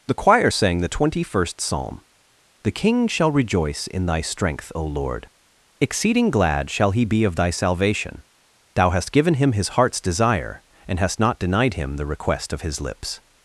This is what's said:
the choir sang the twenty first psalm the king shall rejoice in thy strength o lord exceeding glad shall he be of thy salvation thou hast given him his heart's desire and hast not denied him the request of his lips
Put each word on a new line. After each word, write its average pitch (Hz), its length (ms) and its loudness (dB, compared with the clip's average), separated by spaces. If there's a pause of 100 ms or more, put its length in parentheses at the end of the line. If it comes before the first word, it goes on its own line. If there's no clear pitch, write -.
the 135 60 -2
choir 196 380 4
sang 87 320 2
the 87 80 0
twenty 160 340 0
first - 380 -2
psalm - 420 -6 (600)
the 107 80 2
king 233 380 2
shall 156 220 2
rejoice 98 560 0
in 92 200 -2
thy 82 140 0
strength - 520 -4
o 80 100 -4
lord 69 440 -4 (540)
exceeding 226 500 0
glad 80 400 0
shall 101 200 0
he 117 140 2
be 110 180 2
of 92 120 0
thy 87 160 0
salvation 95 720 -2 (520)
thou 90 160 4
hast 87 200 -2
given 156 240 4
him 135 180 2
his 101 160 0
heart's - 320 0
desire 90 640 -2 (240)
and 87 120 -2
hast 92 220 0
not 113 200 2
denied 101 340 2
him 71 220 -6
the 71 100 -4
request 76 480 -4
of 78 80 -8
his 76 180 -6
lips - 400 -8 (240)